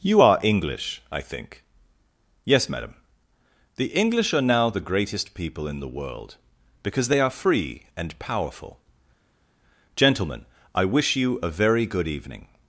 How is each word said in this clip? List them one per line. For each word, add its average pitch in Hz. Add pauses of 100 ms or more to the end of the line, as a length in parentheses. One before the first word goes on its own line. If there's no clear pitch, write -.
"You 202
are 110
English, 87
I 73
think?" - (800)
"Yes, 131
madam." 58 (800)
"The 127
English 226
are 151
now 120
the 98
greatest 95
people 78
in 71
the 67
world, 64 (460)
because 120
they 143
are 131
free 107 (100)
and 85
powerful. - (1160)
Gentlemen, 85 (300)
I 92
wish 139
you 127
a 85
very 110
good 90
evening." 67 (220)